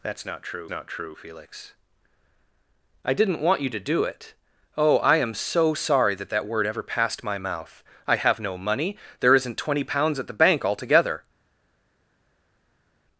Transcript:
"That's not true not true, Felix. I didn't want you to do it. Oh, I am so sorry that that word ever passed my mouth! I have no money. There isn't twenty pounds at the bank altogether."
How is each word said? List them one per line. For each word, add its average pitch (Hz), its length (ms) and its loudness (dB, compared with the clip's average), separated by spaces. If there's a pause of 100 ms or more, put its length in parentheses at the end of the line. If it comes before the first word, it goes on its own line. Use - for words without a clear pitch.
"That's - 240 -8
not 87 160 -8
true 85 280 -10
not 82 160 -8
true, 80 300 -10
Felix. - 580 -16 (1300)
I 135 80 0
didn't 190 300 2
want 165 180 2
you 135 80 -2
to 110 100 -4
do 131 260 0
it. - 300 -8 (420)
Oh, 151 220 4
I 147 180 4
am 113 180 -2
so 160 400 0
sorry 123 400 2
that 95 140 -8
that 107 180 -2
word 107 200 0
ever 110 160 -4
passed - 400 -4
my 104 160 -4
mouth! 90 440 -8 (240)
I 123 100 2
have 117 220 2
no 98 180 -4
money. 110 400 -2 (220)
There 127 160 6
isn't 127 220 0
twenty 143 260 -2
pounds 143 380 -2
at 107 80 -8
the 113 120 -8
bank 165 240 4
altogether." 113 600 2 (2000)